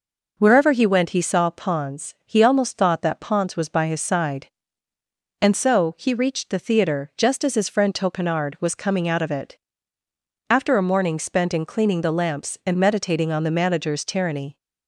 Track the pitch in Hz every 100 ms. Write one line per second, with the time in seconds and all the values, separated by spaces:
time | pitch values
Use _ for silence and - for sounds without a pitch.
0 | _ _ _ _ 208 254 294 240 214 190
1 | 170 180 - 180 170 - - 165 139 143
2 | - _ _ 214 226 269 247 - 185 165
3 | 160 - - 208 185 - 156 165 160 160
4 | - 180 156 139 - _ _ _ _ _
5 | _ _ _ _ 202 196 262 233 165 -
6 | - 233 262 - - - - 220 175 143
7 | 143 - 226 277 285 233 190 - 202 -
8 | 190 - 170 165 147 143 170 - 202 196
9 | 170 165 160 139 - - _ _ _ _
10 | _ _ _ _ _ 262 285 240 185 190
11 | 185 156 - 185 175 165 160 - 220 175
12 | 165 165 170 143 - - - 180 190 226
13 | - 160 160 156 160 165 180 165 156 147
14 | - 190 180 143 139 _ _ _